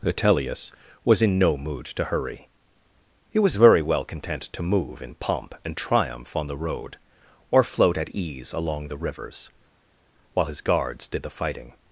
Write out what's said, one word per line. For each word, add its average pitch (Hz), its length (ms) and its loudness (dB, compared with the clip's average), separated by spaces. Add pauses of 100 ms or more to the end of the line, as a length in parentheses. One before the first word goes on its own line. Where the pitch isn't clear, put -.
Vitellius 80 680 0 (340)
was 107 160 6
in 101 160 4
no 87 200 4
mood 71 280 -8
to - 200 -4
hurry. 65 440 -6 (800)
He - 80 -2
was 196 180 4
very 101 280 8
well 73 200 0
content 78 400 -8 (100)
to 87 100 -6
move 87 380 -2
in 64 140 -12
pomp - 380 -4 (100)
and 80 140 -8
triumph 64 580 -2
on 76 120 -2
the 71 100 -6
road, 71 400 -6 (540)
or 127 120 6
float 95 340 4
at 80 120 -4
ease 76 420 -6
along 80 360 -4
the 73 100 -8
rivers, 73 540 -8 (800)
while 85 140 0
his 76 160 -8
guards 76 440 -2
did - 160 -6
the - 140 -10
fighting. 73 380 -6 (180)